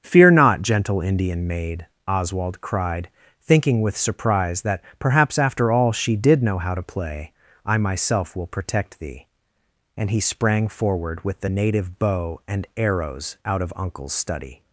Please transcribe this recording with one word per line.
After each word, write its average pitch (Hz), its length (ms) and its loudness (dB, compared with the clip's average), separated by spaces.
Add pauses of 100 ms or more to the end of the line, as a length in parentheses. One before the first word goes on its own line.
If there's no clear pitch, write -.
'Fear 180 280 10
not, 143 300 6
gentle 101 400 0
Indian 90 460 -2
maid,' 85 400 -6 (200)
Oswald 92 520 -2
cried, 90 500 -4 (320)
thinking 135 400 2
with 107 140 -2
surprise 95 680 -2
that 98 180 -4 (180)
perhaps 143 380 2
after 127 340 0
all 120 200 4
she 113 240 -2
did 127 280 4
know 101 140 0
how 90 180 -4
to 90 80 -6
play, 78 480 -10 (340)
'I 107 120 0
myself 98 580 -2
will 87 120 -6
protect - 520 -6
thee.' 67 280 -14 (680)
And 104 140 -4
he 110 100 0
sprang 107 480 0
forward 87 560 -4
with 98 180 -6
the 98 80 -4
native 98 520 -2
bow 90 480 -2
and 101 200 -6 (100)
arrows 85 680 -4
out 98 160 -2
of 87 140 -4
uncle's 71 380 -8
study. 69 600 -8